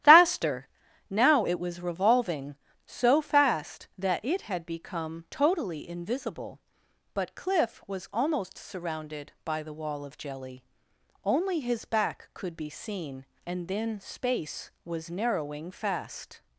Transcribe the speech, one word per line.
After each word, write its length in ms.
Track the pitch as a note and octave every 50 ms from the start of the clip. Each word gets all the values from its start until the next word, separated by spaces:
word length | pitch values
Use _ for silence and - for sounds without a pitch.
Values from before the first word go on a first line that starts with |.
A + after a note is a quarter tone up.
| -
Faster... 640 | C#4+ D#4 E4+ F4 E4 - - - D3+ C3 B2+ - _ _ _ _ _ _ _ _ _
Now 360 | F#3+ G#3 A#3+ D4 D#4 B3+ F#3
it 160 | - F3+ -
was 220 | F3+ F3 E3+ F3
revolving 760 | F3 F3 E3 F3 F#3+ G#3+ B3 B3+ A#3 - D#3+ C#3+ C3+ C#3+ C#3+ _ _ _ _ _ _
so 340 | - - - - A#3+ C4+ D#4
fast 680 | C#4+ - - C#4+ C#4+ B3+ F3+ D#3 D3 - - - - _ _
that 260 | - F#3 F#3+ F3 - -
it 180 | B3+ E4+ G4
had 220 | - - G3+ F3 E3
become 640 | - E3 E3 - - - E3+ D#3+ D#3+ D#3+ E3 E3 _
totally 580 | - - C#4+ D#4+ F#4+ - A#3 F#3 E3 D3+ B2 -
invisible. 720 | E3+ F3 E3+ F3 A#3+ C#4 - G#3+ D#3+ - A#2 G2+ - - _ _ _ _ _ _ _ _ _ _ _
But 180 | G3 F#3 - _
Cliff 480 | - - F4 G4 F4+ B3+ - - - -
was 200 | - G3 F#3 - - -
almost 440 | G#3+ C4+ D#4+ D#4+ B3 - - -
surrounded 760 | - - - - F#3 E3+ E3+ D#3+ D#3 D#3 D3+ D#3 D3 C#3+ - _ _ _
by 200 | - D#3 D#3+ D3+
the 100 | D#3 D3+
wall 320 | D#3 D#3 D3+ D3 C#3+ C#3+
of 120 | C#3 C#3
jelly. 460 | - - C#3+ C3+ C3+ C3 C3 B2+ B2+ _ _ _ _ _ _ _ _ _ _ _ _ _
Only 340 | G3 A#3 D#4+ F#4+ G4 F4+ D#4+
his 260 | B3 A#3+ A#3+ G#3+ -
back 440 | _ - A3 G#3 E3+ C#3 _ - _ _
could 200 | - - F3+ E3
be 140 | - D3+ D3+
seen, 560 | - - - - G#3 F#3+ E3 C#3+ C3+ C3 C3 _ _ _ _
and 220 | E3+ F3+ F3+ F3
then 320 | E3 F#3+ G#3 A3+ A3+ A3 G3+
space 720 | - - - - - B3 B3+ G#3 D#3 - - - - - _ _ _
was 240 | E3+ E3+ D#3+ D#3+ -
narrowing 640 | E3+ F#3+ A3 A#3+ G#3+ E3+ D3 D3 D3 D3 D#3 F3+
fast. 720 | - - - G#3 F#3 D3+ A2 A#2 - - - _ - - _ _ _